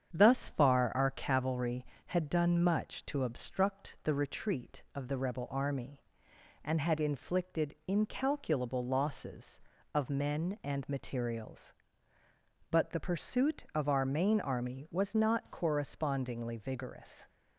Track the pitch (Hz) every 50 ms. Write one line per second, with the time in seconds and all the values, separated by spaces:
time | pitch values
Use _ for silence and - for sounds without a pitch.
0 | _ _ - 156 202 226 262 - - - - - 151 131 127 127 123 117 - 127
1 | 135 135 - - - - 135 131 123 131 127 123 123 120 123 127 - - - -
2 | _ - - 175 160 143 - 175 170 175 175 170 175 175 165 131 - - - -
3 | - - - 143 131 120 120 - - - - - 190 202 - - - - - -
4 | _ 165 143 139 143 - - - - 220 175 127 - - - - - _ _ 143
5 | 131 123 139 127 131 127 120 127 123 - - 135 139 143 143 131 120 139 143 -
6 | _ _ _ _ _ _ - - - - - _ - 147 160 160 143 170 160 143
7 | 151 147 147 - - - 170 185 175 - _ 160 156 147 - _ _ - 196 208
8 | 214 - - - 262 269 294 294 - - 156 127 127 120 127 127 123 123 131 135
9 | 139 151 - - - 101 - - - - - - - - _ _ _ _ - 151
10 | 131 127 143 139 143 147 147 151 165 180 202 - - 143 143 139 135 - 139 135
11 | - - - 127 120 120 117 113 110 - - - - - - _ _ _ _ _
12 | _ _ _ _ _ _ _ _ _ _ _ _ - _ - 165 - - - 156
13 | - - 175 - - - - 247 262 302 302 - - - - 156 139 147 143 135
14 | 135 131 139 156 180 208 220 208 - 139 131 123 123 123 131 135 143 - - 180
15 | 202 - - 220 220 220 226 - - - - - 180 160 151 147 143 - - -
16 | 156 147 139 135 131 123 120 117 117 117 117 113 - 135 131 123 127 123 - -
17 | - - - - - _ _ _ _ _ _